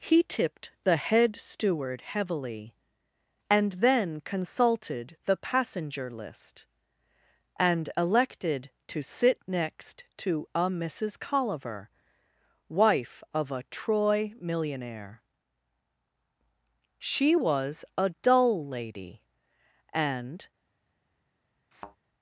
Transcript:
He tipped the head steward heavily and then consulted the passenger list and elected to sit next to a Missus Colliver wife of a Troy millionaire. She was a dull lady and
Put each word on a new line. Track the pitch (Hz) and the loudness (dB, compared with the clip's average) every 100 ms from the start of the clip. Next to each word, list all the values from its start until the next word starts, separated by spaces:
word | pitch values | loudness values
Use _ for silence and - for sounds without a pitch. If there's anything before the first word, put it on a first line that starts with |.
He | - 330 | 6 4
tipped | - - 165 _ - _ | 4 0 -2 _ -20 _
the | - 160 | 2 2
head | - 220 233 214 | 4 4 4 0
steward | - - 208 160 131 127 | -6 0 0 0 -2 -6
heavily | - 208 180 160 127 110 107 _ _ _ _ _ _ _ _ | -6 -4 -2 -4 -4 -8 -12 _ _ _ _ _ _ _ _
and | 208 208 | 4 4
then | 185 240 262 180 151 | 2 2 4 0 -6
consulted | - 196 185 - 240 226 - 127 120 - | -4 -4 -4 2 2 2 -4 -6 -8 -8
the | - | -2
passenger | 190 - 254 247 185 151 139 127 | -2 0 -2 -2 -6 -6 -6 -8
list | 113 98 - - - - _ _ _ _ _ _ _ _ - | -8 -12 -14 -18 -20 -20 _ _ _ _ _ _ _ _ 0
and | 180 170 156 - | 2 2 -2 -2
elected | 175 220 262 - 170 139 131 _ - | 2 2 0 -4 -4 -4 -6 _ -10
to | 156 | -8
sit | 139 - 240 - | -8 2 2 2
next | - 185 156 - - - - - | -2 -2 -2 -6 -16 -16 -20 -8
to | 196 156 - | -4 -2 -2
a | 170 185 | -2 -2
Missus | 180 165 - 214 - | -2 -4 -4 -6 -6
Colliver | - 277 247 151 123 104 98 _ _ _ _ _ _ _ _ | -2 -2 0 -4 -6 -8 -12 _ _ _ _ _ _ _ _
wife | 165 220 160 117 - - | 4 4 4 -2 -16 -6
of | 156 139 | -4 -2
a | 131 - | -4 -6
Troy | - - 214 208 208 214 220 | -8 0 2 4 2 -2 -6
millionaire. | 175 165 156 131 123 110 101 107 _ _ _ _ _ _ _ _ _ _ _ _ _ _ _ _ _ _ | -4 -2 -2 -4 -8 -10 -12 -16 _ _ _ _ _ _ _ _ _ _ _ _ _ _ _ _ _ _
She | - - 285 | -4 2 4
was | 339 196 139 135 151 - - | 4 4 2 0 -6 -8 -2
a | 190 170 | -2 2
dull | 247 254 247 196 143 | 4 6 6 2 -4
lady | 127 113 101 90 113 _ _ _ _ _ _ _ | -6 -6 -8 -12 -14 _ _ _ _ _ _ _
and | 165 151 127 123 170 - _ _ _ _ _ _ _ _ _ _ _ _ _ - _ _ _ | -2 0 -2 -6 -12 -16 _ _ _ _ _ _ _ _ _ _ _ _ _ -18 _ _ _